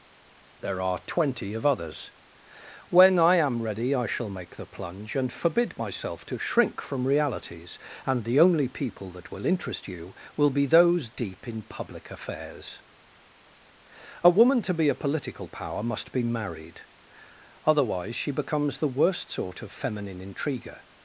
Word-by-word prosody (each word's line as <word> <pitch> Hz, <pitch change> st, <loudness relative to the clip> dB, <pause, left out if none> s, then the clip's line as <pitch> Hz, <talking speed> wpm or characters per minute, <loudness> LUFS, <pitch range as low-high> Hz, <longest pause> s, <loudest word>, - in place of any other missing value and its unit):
"There 95 Hz, -1 st, -3 dB
are 95 Hz, 0 st, 0 dB
twenty 130 Hz, -, -1 dB
of 115 Hz, -, -5 dB
others. 85 Hz, -, -1 dB, 0.8 s
When 185 Hz, 0 st, +8 dB
I 170 Hz, +2 st, +7 dB
am 135 Hz, -8 st, +2 dB
ready 115 Hz, +5 st, -1 dB
I 125 Hz, -2 st, +1 dB
shall 115 Hz, -1 st, -2 dB
make 90 Hz, -3 st, -9 dB
the -, -, -9 dB
plunge 100 Hz, +5 st, -8 dB
and 130 Hz, -2 st, 0 dB
forbid 235 Hz, +9 st, 0 dB
myself -, -, -5 dB
to -, -, -4 dB
shrink 240 Hz, -2 st, +1 dB
from 130 Hz, -2 st, -3 dB
realities" 130 Hz, -, -1 dB, 0.3 s
"And 125 Hz, -4 st, 0 dB
the 120 Hz, +5 st, +2 dB
only 165 Hz, -7 st, +6 dB
people 120 Hz, -8 st, -6 dB
that 90 Hz, -1 st, -13 dB
will 100 Hz, -, -6 dB
interest 185 Hz, -, -1 dB
you 90 Hz, 0 st, -9 dB, 0.2 s
will 145 Hz, -1 st, +4 dB
be 140 Hz, +1 st, +2 dB
those 170 Hz, -3 st, +6 dB
deep 110 Hz, -2 st, -7 dB
in 110 Hz, -2 st, -5 dB
public -, -, -10 dB
affairs. -, -, -9 dB, 1.4 s
A 175 Hz, -, +10 dB
woman 235 Hz, +8 st, +6 dB
to 185 Hz, -2 st, -1 dB
be 160 Hz, -3 st, +2 dB
a -, -, +3 dB
political 145 Hz, +1 st, -3 dB
power -, -, -6 dB
must 115 Hz, -1 st, -4 dB
be 125 Hz, -, 0 dB
married. 100 Hz, -9 st, -5 dB, 0.8 s
Otherwise 120 Hz, -9 st, +2 dB
she 145 Hz, -, -2 dB
becomes 145 Hz, 0 st, -1 dB
the 155 Hz, -, +2 dB
worst 150 Hz, +8 st, +1 dB
sort 90 Hz, 0 st, -5 dB
of -, -, -10 dB
feminine 105 Hz, -7 st, -5 dB
intriguer." 115 Hz, +7 st, -6 dB
130 Hz, 155 wpm, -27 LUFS, 100-150 Hz, 1.4 s, A